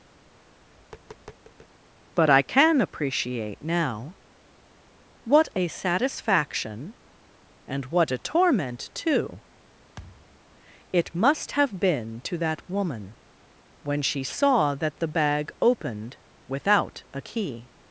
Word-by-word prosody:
But 160 Hz, -3 st, +4 dB
I 135 Hz, 0 st, +8 dB
can 285 Hz, -, +5 dB
appreciate 125 Hz, -, -3 dB
now 155 Hz, -, -3 dB, 1.1 s
what 300 Hz, +6 st, +5 dB
a 180 Hz, -2 st, 0 dB
satisfaction, 175 Hz, -, -1 dB, 0.7 s
and 140 Hz, 0 st, -5 dB
what 170 Hz, 0 st, +2 dB
a 130 Hz, -, -1 dB
torment 230 Hz, -, +1 dB
too, 320 Hz, -3 st, -1 dB, 1.5 s
it 175 Hz, -1 st, 0 dB
must 275 Hz, -, +2 dB
have 275 Hz, -11 st, +1 dB
been 120 Hz, -, -1 dB
to 175 Hz, -, -4 dB
that 160 Hz, -2 st, -3 dB
woman 135 Hz, -, -5 dB, 0.7 s
when 145 Hz, 0 st, -2 dB
she 135 Hz, +1 st, 0 dB
saw 235 Hz, -, +2 dB
that 155 Hz, +1 st, -3 dB
the 165 Hz, -, -2 dB
bag 150 Hz, -1 st, 0 dB
opened 120 Hz, -, 0 dB, 0.3 s
without 195 Hz, +10 st, +1 dB
a 140 Hz, -, -7 dB
key. 130 Hz, -, -7 dB
160 Hz, 100 wpm, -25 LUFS, 135-200 Hz, 1.5 s, I